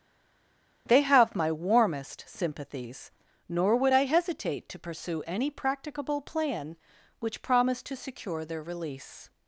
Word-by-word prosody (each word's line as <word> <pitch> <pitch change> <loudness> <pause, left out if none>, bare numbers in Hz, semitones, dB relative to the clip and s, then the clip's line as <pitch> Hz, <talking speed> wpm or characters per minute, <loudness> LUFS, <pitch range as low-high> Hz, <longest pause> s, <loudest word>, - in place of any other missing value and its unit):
They 250 +4 +8
have 270 -5 +6
my 160 -1 +1
warmest 170 - +1
sympathies, 140 -6 -7 0.4
nor 180 +6 +3
would 265 +2 +3
I 265 +1 +6
hesitate 335 +4 0
to - - -10
pursue 165 -1 -6
any 220 - -2
practicable 290 +1 -3
plan 275 - -4 0.4
which 225 -1 -5
promised 250 0 +2
to 270 - -6
secure 185 -11 -7
their 160 0 -6
release. 160 -5 -9
225 Hz, 125 wpm, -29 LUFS, 160-270 Hz, 0.4 s, They